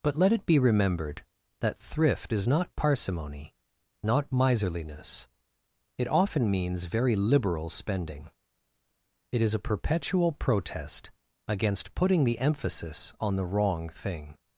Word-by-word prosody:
But 145 -1 +1
let 190 +6 +5
it 230 - -1
be 160 -3 +5
remembered 95 - +1 0.4
that - - -2
thrift 155 -6 0
is 105 +2 0
not 160 +8 +1
parsimony 80 - -1 0.5
not 140 +7 +1
miserliness. 95 - 0 0.7
It 125 - -1
often 155 - +2
means 90 -2 -2
very 115 +7 +1
liberal 100 - +1
spending. 80 -3 -3 1.0
It 120 - 0
is 110 -1 +3
a 110 - 0
perpetual 165 - 0
protest 125 - -2 0.4
against 105 -1 0
putting 185 -4 +3
the 120 -2 +1
emphasis 130 - +1
on 105 -3 -1
the 95 -1 -1
wrong 90 -3 -1
thing. 80 -3 -8
105 Hz, 130 wpm, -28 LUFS, 90-135 Hz, 1.0 s, let